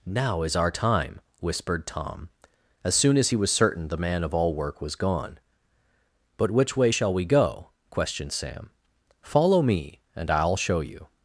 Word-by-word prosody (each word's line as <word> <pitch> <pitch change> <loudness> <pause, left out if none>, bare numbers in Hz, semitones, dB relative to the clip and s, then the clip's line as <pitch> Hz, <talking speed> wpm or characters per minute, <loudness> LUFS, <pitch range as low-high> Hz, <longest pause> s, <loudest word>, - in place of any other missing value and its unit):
"Now 105 -1 -2
is 80 +1 -1
our 85 0 +2
time!" 85 - -1 0.2
whispered - - -4
Tom, - - -9 0.5
as 90 +1 +1
soon 140 +4 +6
as 130 -3 +4
he 120 - +1
was 100 -3 +1
certain 80 -1 +2
the 85 - -5
man 85 0 -2
of 80 - -5
all 85 -1 +1
work 75 -1 -6
was 75 +1 -6
gone. 95 -3 -3 1.0
"But - - 0
which 130 +1 +2
way 125 -3 +4
shall 105 -4 +1
we 90 -1 -1
go?" - - +2 0.2
questioned 70 -2 -4
Sam - - -7 0.5
"Follow 175 +4 +4
me, 95 - -1
and 80 -1 -8
I'll 80 +4 +2
show 95 -3 0
you." 75 - -11
90 Hz, 175 wpm, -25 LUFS, 80-115 Hz, 1.0 s, soon